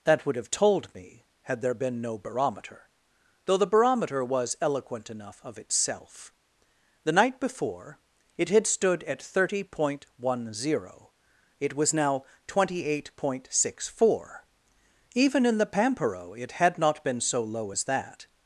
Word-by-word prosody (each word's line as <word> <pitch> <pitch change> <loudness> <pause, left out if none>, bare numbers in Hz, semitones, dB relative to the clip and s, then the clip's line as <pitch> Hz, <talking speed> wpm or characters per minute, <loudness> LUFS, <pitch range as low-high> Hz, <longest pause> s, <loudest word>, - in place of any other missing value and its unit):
That 155 -1 +4
would 140 - -1
have 120 - -8
told 200 -5 +3
me 90 0 -20 0.2
had 130 -3 -5
there 125 -1 0
been 125 -1 -4
no 115 -2 -6
barometer, 100 - -4 0.6
though 190 +1 +4
the 205 +1 +3
barometer 220 - +3
was 125 -1 -1
eloquent 125 -5 -3
enough 105 -2 -15
of - - -14
itself. - - -1 0.7
The 155 - +1
night 235 +10 +4
before 260 -1 -6 0.4
it 170 0 0
had 215 +2 +6
stood 190 -5 +2
at 135 - -6
thirty 195 +3 0
point 145 -6 -4
one 120 -3 -3
zero. 115 -5 -4 0.5
It 140 0 -3
was 155 +1 +3
now 140 -3 +1 0.2
twenty 185 -3 +1
eight 150 -1 -3
point 135 -3 -4
six - - +1
four. 455 +2 +1 0.7
Even 270 +1 +4
in 235 -2 +3
the 210 - +3
pampero 205 - -1
it 120 +2 -11
had 175 0 +3
not 155 -1 +1
been 130 -4 -2
so 115 - +1
low 110 -2 -6
as 100 0 -1
that. 135 +3 -4
150 Hz, 160 wpm, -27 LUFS, 125-200 Hz, 0.7 s, had